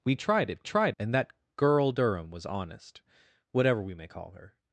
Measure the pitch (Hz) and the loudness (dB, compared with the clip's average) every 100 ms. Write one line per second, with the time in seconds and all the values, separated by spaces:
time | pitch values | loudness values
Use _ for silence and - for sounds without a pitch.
0 | 127 135 - 214 123 90 - 208 208 110 | 0 -2 2 2 2 -6 -2 2 2 0
1 | 107 131 127 _ _ - 143 147 139 127 | -2 0 -2 _ _ 0 4 4 2 2
2 | 120 92 82 85 82 98 87 - - - | 0 0 -6 -12 -8 -6 -8 -12 -20 -20
3 | _ _ _ _ _ 131 127 117 95 85 | _ _ _ _ _ 2 2 2 -4 -10
4 | 80 87 85 92 101 _ _ | -14 -14 -14 -18 -20 _ _